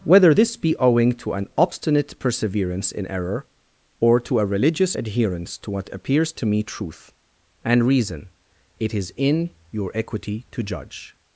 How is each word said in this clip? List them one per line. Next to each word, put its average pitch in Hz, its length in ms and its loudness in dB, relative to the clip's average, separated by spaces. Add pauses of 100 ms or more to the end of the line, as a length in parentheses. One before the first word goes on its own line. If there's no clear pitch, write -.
Whether 175 300 6
this 208 240 4
be 160 220 -2
owing 120 360 4
to 113 200 -6
an 98 140 -4 (100)
obstinate - 640 0
perseverance 95 720 -2
in 98 160 -6
error, 95 380 -6 (540)
or 117 220 4
to 120 180 0
a 107 60 2
religious 139 500 0
adherence 101 680 -2
to - 120 -10
what 98 220 -6
appears 156 400 -2
to - 140 -6
me 107 160 2
truth, - 500 -10 (520)
and 120 200 2
reason, 104 440 0 (500)
it 110 140 -2
is 98 240 -4
in 156 340 0 (200)
your 104 240 -4
equity 110 560 -6
to - 120 -6
judge. 95 540 -10 (180)